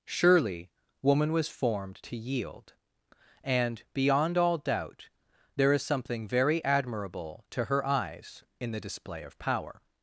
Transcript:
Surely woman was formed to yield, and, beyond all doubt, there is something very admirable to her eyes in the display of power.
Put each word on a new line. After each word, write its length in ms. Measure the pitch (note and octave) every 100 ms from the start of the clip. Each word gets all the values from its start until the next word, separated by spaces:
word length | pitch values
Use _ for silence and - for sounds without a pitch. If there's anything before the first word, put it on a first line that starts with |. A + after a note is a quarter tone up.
Surely 640 | - - F3 F3+ A2+ E2+ F2 _ _ _
woman 280 | C3+ C#3+ D3+
was 160 | D#3+ D3+
formed 560 | - B2 G#2 F#2+ F#2
to 120 | -
yield, 600 | A#2 A#2 C3+ E2 G#2+ - _ _ _ _ _ _ _
and, 400 | C3+ B2+ A#2+ A2+ _
beyond 460 | C3+ C3+ C#3 E3 F3
all 180 | F3 E3+
doubt, 520 | - G#2 D#2+ - - _ _ _ _ -
there 160 | C#3
is 100 | C#3+
something 460 | - C#3 - A#2 G#2+
very 340 | B2 C3+ E3
admirable 800 | C3+ C#3 B2+ A2 G2 F#2+ D#2+ - _
to 140 | -
her 200 | A2+ C#3
eyes 600 | C3+ C#3 F2 E2+ - - _ _
in 100 | A#2+
the 80 | A2
display 460 | G#2 - - E2
of 120 | D2 _
power. 440 | - A#2+ D#2 - _ _